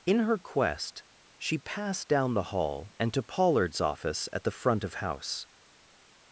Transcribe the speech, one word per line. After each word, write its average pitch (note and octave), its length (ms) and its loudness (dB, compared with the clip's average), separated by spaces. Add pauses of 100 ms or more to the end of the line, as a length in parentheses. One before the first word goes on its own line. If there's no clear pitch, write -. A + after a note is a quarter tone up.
In G#3 140 4
her A3+ 180 2
quest - 640 -2 (340)
she - 200 -2
passed G3 500 -6
down C3+ 260 2
the G2 200 0
hall D#2 460 -2
and A#2 140 0
to C3+ 100 0
Pollard's C3 580 2
office D#2 500 -2
at - 120 -6
the G#2+ 80 2
front A2+ 320 0
of F#2 120 -6
house. - 520 -6 (840)